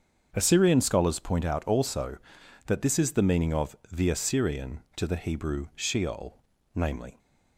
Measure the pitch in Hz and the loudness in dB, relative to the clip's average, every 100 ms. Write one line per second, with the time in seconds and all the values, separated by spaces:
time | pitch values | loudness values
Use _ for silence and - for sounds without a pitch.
0 | _ _ _ - - 175 185 143 - 98 | _ _ _ -2 4 6 6 6 4 2
1 | 87 82 - 87 82 76 - 113 - - | 2 0 -2 -2 0 -4 0 -2 0 -4
2 | 65 64 - - - - - 101 139 - | -8 -10 -18 -20 -20 -20 -4 -2 0 0
3 | 143 - 98 87 82 78 73 - - 82 | 0 2 4 4 2 0 -4 -8 -12 -2
4 | 90 80 - 131 104 71 65 65 _ - | 0 0 -2 0 -2 -4 -8 -12 _ -8
5 | 80 87 - 78 80 71 73 - - 110 | -4 -4 -4 -4 -4 -6 -6 -8 -4 -2
6 | 85 - 64 _ _ _ _ - 80 64 | -4 -6 -14 _ _ _ _ -4 -2 -4
7 | 58 - _ _ _ | -12 -20 _ _ _